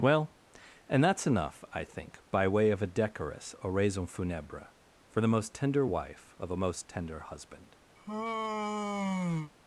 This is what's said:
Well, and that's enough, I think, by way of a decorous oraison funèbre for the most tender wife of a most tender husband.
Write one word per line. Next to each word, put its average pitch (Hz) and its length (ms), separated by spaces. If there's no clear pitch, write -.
Well, 156 380
and 135 140
that's 185 240
enough, 82 360
I 85 80
think, - 360
by 95 160
way 107 240
of 101 100
a 104 60
decorous 90 720
oraison 95 460
funèbre 85 640
for - 140
the 113 60
most 110 260
tender 139 320
wife 80 560
of 90 120
a 90 60
most 92 300
tender 80 320
husband. - 600